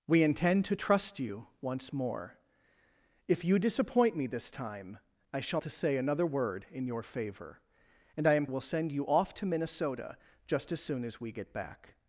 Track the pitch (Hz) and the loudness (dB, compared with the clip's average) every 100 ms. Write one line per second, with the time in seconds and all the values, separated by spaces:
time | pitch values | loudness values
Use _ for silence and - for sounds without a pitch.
0 | - 165 156 143 175 196 190 202 - 202 | 6 6 6 4 4 4 2 -2 4 2
1 | - - 120 101 - _ 131 131 - 139 | 2 -6 -6 -6 -12 _ -4 -4 -4 -4
2 | 123 110 90 - _ _ _ _ _ _ | -2 -4 -8 -16 _ _ _ _ _ _
3 | _ _ - 165 165 196 226 - 240 240 | _ _ 0 0 4 4 4 0 2 4
4 | 233 165 127 120 - - 117 104 92 101 | 4 2 -2 -2 -6 -8 -6 -6 -10 -14
5 | _ _ _ 139 - 165 - - 160 135 | _ _ _ -6 -2 -2 -2 -2 2 2
6 | 135 147 170 139 117 95 - 131 127 117 | 2 2 2 2 0 -2 -8 -6 -4 -4
7 | - 127 107 92 78 - _ _ _ _ | -4 -6 -6 -6 -14 -16 _ _ _ _
8 | _ - 156 151 143 131 - 160 160 143 | _ 0 4 4 2 -4 -2 -2 -2 -2
9 | 139 151 185 - 196 165 165 - 156 123 | 2 2 2 -4 -2 -2 -2 -4 -4 -4
10 | 110 - - _ - 143 - 131 - 135 | -10 -14 -20 _ -4 -2 -2 -8 -4 -4
11 | 117 - 117 110 95 110 80 - - _ | -4 -6 -8 -8 -8 -8 -8 -12 -20 _